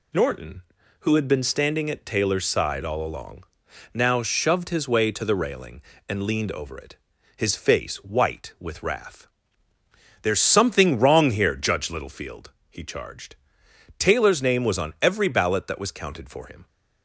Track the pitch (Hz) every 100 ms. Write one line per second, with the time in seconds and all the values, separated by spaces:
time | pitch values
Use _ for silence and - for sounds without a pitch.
0 | _ 165 262 - 80 80 - _ _ _
1 | 165 156 135 131 127 - 147 156 151 147
2 | - 104 98 95 - 104 78 69 80 78
3 | 80 76 50 - - _ _ - - 120
4 | 123 123 113 - 156 180 170 170 135 117
5 | 110 - 107 98 73 65 62 62 - -
6 | - 101 101 110 104 - 71 69 - -
7 | _ _ _ _ 110 - - 107 - -
8 | 98 110 95 55 - _ 85 78 82 62
9 | - - - _ _ _ _ _ _ _
10 | _ _ - - - 208 240 196 185 120
11 | 131 160 147 104 92 69 80 82 - 82
12 | 67 - 65 55 - _ _ - 78 67
13 | 58 - - - _ _ _ _ - -
14 | 180 240 214 160 131 123 123 90 78 -
15 | 165 208 196 117 90 95 - - 98 -
16 | 78 76 64 62 60 - - _ _ _